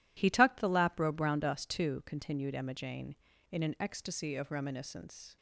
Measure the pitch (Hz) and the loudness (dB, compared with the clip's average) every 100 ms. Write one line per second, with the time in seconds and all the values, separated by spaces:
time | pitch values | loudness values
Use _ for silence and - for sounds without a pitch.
0 | _ - 190 - 254 - 196 180 175 - | _ 2 2 8 6 6 2 4 4 2
1 | 156 151 151 147 151 143 - - 165 135 | 0 2 0 2 0 -2 -6 -2 0 -2
2 | - 151 - 147 139 135 131 131 135 127 | -6 -8 -4 -4 -2 -4 -6 -6 -8 -8
3 | 131 147 _ _ _ 175 160 - 202 - | -10 -12 _ _ _ -2 -2 -2 -4 -4
4 | - - 151 135 139 147 139 131 - - | -6 -6 -4 -4 -4 -4 -4 -6 -8 -12
5 | 170 - - - | -14 -16 -20 -20